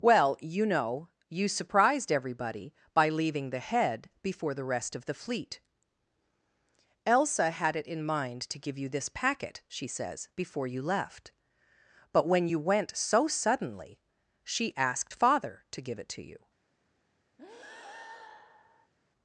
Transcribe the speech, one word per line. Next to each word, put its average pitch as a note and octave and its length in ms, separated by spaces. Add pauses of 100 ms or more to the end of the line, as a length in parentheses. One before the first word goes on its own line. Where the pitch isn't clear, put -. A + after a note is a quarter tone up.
"Well, F3+ 400
you F3 240
know, D3+ 440 (200)
you F#3+ 180
surprised G#3+ 640
everybody B2 640 (220)
by D#3 140
leaving D#3 420
the B2+ 80
Head C3+ 500 (140)
before E3+ 320
the C#3 80
rest B2+ 320
of B2 100
the D3 80
fleet. - 460 (1500)
Elsa A#3 460
had D#3+ 240
it D#3 100
in D#3+ 180
mind C3+ 460
to D3 100
give C#3 200
you C3+ 100
this C#3 200
packet, - 580
she - 200
says, F#2 480
before D#3+ 300
you B2+ 160
left. E3 500 (800)
But D3+ 160
when F3 200
you E3 140
went F#3+ 360
so C4 320
suddenly B2 720 (460)
she - 320
asked C3 380
father A#3+ 600
to - 100
give A#2+ 180
it - 100
to - 140
you. - 220 (2750)